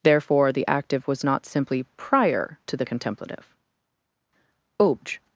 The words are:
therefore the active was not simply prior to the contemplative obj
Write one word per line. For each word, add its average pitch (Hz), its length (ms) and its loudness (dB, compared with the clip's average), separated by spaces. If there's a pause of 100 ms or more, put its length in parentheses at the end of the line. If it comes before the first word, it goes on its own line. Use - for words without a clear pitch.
therefore 143 480 4
the 135 160 -2
active 143 400 -2
was 139 180 -4
not 139 220 0
simply 135 380 -4 (120)
prior 156 680 0
to - 100 -6
the 123 100 -4
contemplative - 720 -8 (1200)
obj - 420 0 (140)